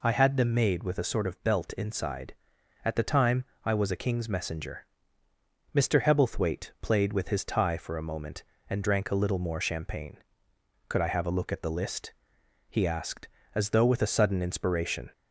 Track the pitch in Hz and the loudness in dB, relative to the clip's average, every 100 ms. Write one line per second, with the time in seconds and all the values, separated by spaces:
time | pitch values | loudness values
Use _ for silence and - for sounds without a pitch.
0 | 120 113 135 135 120 117 110 85 92 95 | 0 4 4 4 2 4 2 2 -2 -2
1 | 90 113 104 - 113 98 - - 107 - | -2 -2 -2 -2 0 0 -2 -6 -6 -4
2 | 73 67 67 - _ _ _ _ 113 - | -6 -6 -10 -14 _ _ _ _ -2 -2
3 | 110 143 123 127 - _ - 107 101 92 | 2 4 4 2 -4 _ -2 0 0 0
4 | 127 120 113 92 - 82 71 67 _ _ | -2 -2 -2 -4 -4 -6 -6 -10 _ _
5 | _ _ _ _ _ _ _ 147 - 131 | _ _ _ _ _ _ _ 0 4 4
6 | 151 147 127 - 87 - - _ - 107 | 6 4 4 2 0 0 -10 _ 0 2
7 | 101 104 - 101 - - 90 82 - 82 | 2 0 0 -4 0 0 0 -2 -6 -6
8 | 80 78 76 76 _ _ - 101 101 98 | -4 -6 -8 -12 _ _ -8 -4 0 0
9 | - 101 101 95 90 80 - 82 80 82 | 0 0 0 0 -2 -4 -4 -4 -4 -8
10 | 73 - _ _ _ _ _ _ _ 98 | -8 -14 _ _ _ _ _ _ _ 0
11 | 85 90 87 90 87 95 82 82 98 - | 0 0 0 -2 -2 -4 -4 -2 -4 -6
12 | - _ _ _ _ _ _ 120 87 82 | -12 _ _ _ _ _ _ 0 0 -2
13 | - - - _ _ 110 101 110 120 123 | -8 -12 -16 _ _ -4 2 4 4 4
14 | 104 - 104 95 90 - 92 85 82 - | 0 2 2 2 -2 -2 0 0 -2 -6
15 | 60 _ _ | -10 _ _